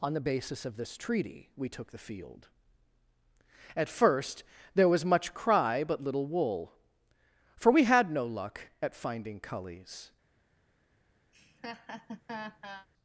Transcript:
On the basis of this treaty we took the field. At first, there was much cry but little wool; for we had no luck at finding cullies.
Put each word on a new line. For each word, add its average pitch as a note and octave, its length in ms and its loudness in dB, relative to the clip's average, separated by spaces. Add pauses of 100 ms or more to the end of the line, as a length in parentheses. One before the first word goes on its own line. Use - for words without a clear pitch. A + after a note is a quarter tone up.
On D3 120 -2
the D#3 80 -2
basis C3 440 -4
of A2+ 120 -6
this A#2 200 -8
treaty - 580 -4
we C3 140 -6
took - 240 -12
the A#2 100 -16
field. D2 500 -12 (1300)
At D#3+ 140 -2
first, C#3+ 540 2 (320)
there F#3 140 8
was E3+ 160 4
much F3 280 2
cry D3 520 2
but D3+ 200 -2
little C#3 240 -2
wool; B2 460 -2 (840)
for - 160 6
we C#4+ 140 8
had A#3 260 4
no C#3+ 140 0
luck G#2+ 340 -6 (240)
at C#3+ 100 -2
finding A2 460 -6
cullies. F#2 720 -12 (3000)